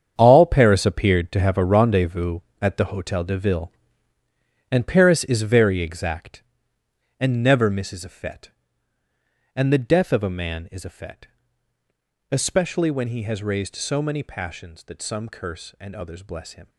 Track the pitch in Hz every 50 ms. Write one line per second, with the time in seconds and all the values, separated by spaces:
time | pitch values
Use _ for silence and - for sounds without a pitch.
0 | _ _ _ - 113 120 131 156 175 - - 139 120 107 101 95 - 101 - -
1 | - 101 92 90 85 - - 101 90 95 92 98 92 90 101 104 113 117 101 95
2 | 90 82 87 87 85 87 85 85 _ _ _ _ 101 98 - - 104 - - 101
3 | 90 - 101 90 87 92 98 92 95 104 92 82 82 - _ _ _ _ _ _
4 | _ _ _ _ _ _ _ _ _ _ _ _ _ _ 131 123 113 - - 185
5 | 185 180 170 - - - 127 107 110 104 120 117 110 101 95 90 87 80 85 87
6 | 95 85 80 80 _ - - - _ _ _ _ _ _ _ _ _ _ _ _
7 | _ _ _ _ 127 131 123 120 117 131 139 120 113 104 98 98 92 - 104 90
8 | 92 90 _ _ - 87 - - - _ _ _ _ _ _ _ _ _ _ _
9 | _ _ _ _ _ _ _ _ _ _ _ 131 135 135 143 139 120 _ 156 180
10 | 190 - 139 110 104 95 90 90 87 85 82 82 85 90 - 78 - 90 _ _
11 | 87 92 104 _ - _ _ _ _ _ _ _ _ _ _ _ _ _ _ _
12 | _ _ _ _ _ _ 139 135 - - _ 190 175 - - 185 170 160 143 135
13 | 123 117 117 120 107 107 113 95 104 104 101 98 98 - - - - - 143 143
14 | 151 151 147 147 135 - - - 92 87 - - - 85 82 - - - 85 _
15 | - - 113 107 110 110 - - - 87 82 - - - _ _ 98 101 - -
16 | 90 82 82 90 95 - 90 82 - - - - 85 _ _